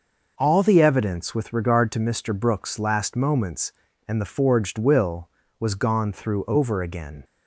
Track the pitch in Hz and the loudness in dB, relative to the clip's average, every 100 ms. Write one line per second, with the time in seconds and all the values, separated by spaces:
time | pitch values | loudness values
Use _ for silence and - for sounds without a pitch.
0 | _ _ _ _ 139 175 196 180 151 135 | _ _ _ _ 2 4 6 6 6 4
1 | 104 87 - 113 - 117 113 117 117 117 | 0 -4 -4 -6 -4 -2 2 2 2 0
2 | 110 113 - 101 120 104 - - 107 107 | -2 -4 -4 -2 0 -2 -6 -6 -2 -2
3 | 101 120 139 147 95 78 - _ _ _ | -2 -2 0 0 -2 -6 -10 _ _ _
4 | - 110 104 - 135 120 101 - 120 143 | -6 -4 -4 0 2 2 0 -2 2 2
5 | 92 85 85 _ _ _ 113 98 117 113 | 2 -4 -12 _ _ _ -4 -2 0 0
6 | 107 - - 101 - 117 123 98 87 85 | -2 -4 -4 -4 0 0 0 -2 -4 -8
7 | 76 73 - _ | -12 -14 -20 _